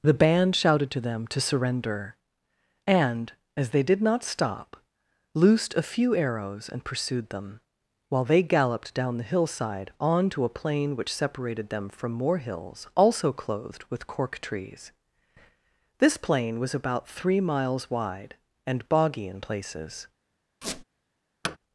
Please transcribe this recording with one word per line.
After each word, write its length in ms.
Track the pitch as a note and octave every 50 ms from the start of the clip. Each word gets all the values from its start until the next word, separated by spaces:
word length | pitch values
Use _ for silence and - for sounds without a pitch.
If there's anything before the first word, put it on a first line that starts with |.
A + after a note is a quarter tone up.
| -
The 100 | D3 C#3+
band 400 | C3+ E3 D#3 E3 F3 F#3 F#3 F#3
shouted 340 | - - E3+ D3+ D3 C#3+ C3
to 100 | - C#3
them 260 | A#2 A#2+ A#2 A2 A2+
to 120 | - - C#3
surrender, 760 | C3 - - C3 B2+ B2+ B2 B2 A#2 A2+ G#2 G2+ G2+ G2 - _ _ _ _ _ _ _ _ _ _ _ _ _ _
and, 460 | - F#3+ F3+ D3 B2 A#2 A#2 A#2 - - _ _ _ _
as 140 | D3+ C#3 A2+
they 140 | - C#3+ C3+
did 180 | C#3+ F#3+ G3
not 220 | A3 A3 A3+ B3 -
stop, 540 | - - - D#3+ A#2 G2 - - _ - - _ _ _ _ _ _ _ _ _ _ _
loosed 400 | D#3 E3+ G3+ A3+ A3 - - -
a 80 | - D#3+
few 320 | - - A#3 A#3+ B3 A#3
arrows 540 | F3 D3+ C3 A#2 A2 G2+ G2 G2+ G#2+ - -
and 140 | - B2+ -
pursued 460 | - B2+ - - - C3 B2 A2 -
them, 320 | - G2+ G2+ G2 G#2+ - _ _ _ _ _ _ _ _ _ _
while 160 | C#3 C3 B2+
they 160 | A2+ D#3 F3+
galloped 540 | F#3 D#3 F3+ D3+ C3+ B2 A#2 G#2+ - - _
down 220 | B2+ B2+ B2+ A#2+
the 120 | A#2 B2 -
hillside 640 | F3 F3+ E3 D3+ - - B2 A2 G2+ F#2+ G2 - - _
on 320 | C#3+ D#3 E3 F3 F#3 F#3+
to 120 | - D3 B2
a 60 | A#2
plain 460 | - - - D#3 D3 D3 C#3+ C#3+ C#3+
which 180 | A#2+ - - -
separated 560 | - D3+ C3+ - C3+ B2+ A#2+ A2+ A2+ G#2+ -
them 180 | A2+ G#2+ G2
from 240 | G2 - - - A#2+ A#2
more 260 | A#2 B2+ D3 F3+ F3
hills 480 | A#2+ A#2 F#2+ E2 - F2+ - - - - _
also 360 | F3 G3 A3+ A3 - - D3
clothed 520 | B2+ - - - G#2+ G#2 - - - - - _
with 160 | B2 A#2+ -
cork 320 | - - - C3 B2 - -
trees. 520 | - - - G2 F#2+ - - - - - _ _ _ _ _ _ _ _ _ - - _ _ _ _ _ _ _ _ _ _ _
This 180 | C4 D4+ -
plain 420 | - - - D#3+ C3 A#2 A2+ A2+ A#2
was 140 | B2 C3 -
about 340 | C3+ - C3+ B2 - -
three 320 | - - - - F3+ F#3+ G3
miles 520 | F#3+ F3 D3 C3+ C3+ B2+ C3 C3 - _
wide 420 | B2 A#2 A2+ G2 F#2 F#2+ G#2 G#2 - _ _ _ _ _ _
and 240 | C#3 B2+ B2 - _
boggy 380 | D#3+ D#3 D#3+ D#3 C#3+ A2+ G2+
in 120 | F#2 F#2
places. 680 | G2 - - G#2+ G#2 G2 - - D#2 D#2+ D#2 - - - _ _ _ _ _ _ _ _ _ _ _ - - - - - _ _ _ _ _ _ _ _ _ _ _ _ - - _ _ _